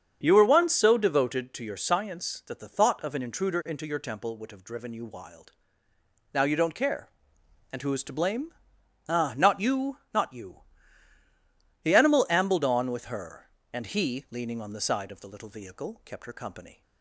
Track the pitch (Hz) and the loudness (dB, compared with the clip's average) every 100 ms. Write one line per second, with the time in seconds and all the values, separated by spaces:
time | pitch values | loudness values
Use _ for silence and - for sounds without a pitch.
0 | _ _ 143 202 208 302 349 - 214 233 | _ _ 6 8 8 6 4 4 4 6
1 | 202 143 123 127 127 - 110 98 - 175 | 4 2 2 -2 -6 -10 -8 -8 0 0
2 | 214 175 - - - - 107 - 226 - | -2 -10 -10 -12 -12 -12 -10 2 2 2
3 | 147 135 123 - 190 175 165 147 156 147 | -6 -6 -6 -4 -2 -2 -4 -8 -6 -6
4 | 131 107 117 113 110 98 92 117 117 113 | -6 -6 -6 -8 -12 -14 -12 -10 -8 -10
5 | 117 92 85 82 - _ _ _ _ _ | -10 -12 -16 -20 -20 _ _ _ _ _
6 | _ _ _ 139 143 147 165 - 277 - | _ _ _ 0 2 2 0 0 -4 -4
7 | - _ _ _ _ _ _ 127 139 135 | -10 _ _ _ _ _ _ -6 -4 -4
8 | - 135 175 226 320 _ _ _ _ _ | -4 -2 -2 -2 -8 _ _ _ _ _
9 | - 170 147 120 190 170 214 269 269 269 | -2 0 0 4 4 4 0 0 -4 -8
10 | _ 220 - 123 98 - _ _ _ _ | _ -2 -2 -6 -14 -16 _ _ _ _
11 | _ _ _ _ _ _ _ _ 156 196 | _ _ _ _ _ _ _ _ 4 6
12 | 302 294 196 170 190 185 139 123 127 120 | 6 4 4 2 2 2 2 2 0 -4
13 | - 113 85 - _ _ _ 123 117 208 | -6 -8 -8 -16 _ _ _ -10 -6 -2
14 | 160 127 - 120 117 117 104 104 - 110 | -2 -4 -8 -10 -8 -8 -10 -8 -4 -4
15 | 98 95 98 101 107 107 95 - 151 226 | -4 -14 -16 -14 -14 -14 -16 -10 -10 -12
16 | - - - - 117 90 90 - _ _ | -14 -14 -14 -12 -12 -12 -18 -20 _ _